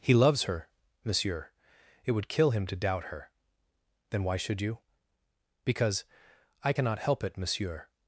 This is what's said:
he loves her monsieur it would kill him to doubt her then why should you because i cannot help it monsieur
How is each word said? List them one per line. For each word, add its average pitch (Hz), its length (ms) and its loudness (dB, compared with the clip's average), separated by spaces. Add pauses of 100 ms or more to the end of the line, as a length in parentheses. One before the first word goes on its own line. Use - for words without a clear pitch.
he 127 120 6
loves 131 280 6
her 85 260 -6 (360)
monsieur 92 460 -4 (540)
it 123 80 0
would 104 140 -2
kill 156 220 2
him 107 160 0
to 95 100 -6
doubt 95 280 -2 (100)
her 73 160 -14 (800)
then 101 140 -2
why 92 120 0
should 98 240 -4
you 107 200 -4 (840)
because 113 420 0 (580)
i 139 100 0
cannot 123 300 0
help - 240 0
it - 120 -6
monsieur 90 520 -6 (180)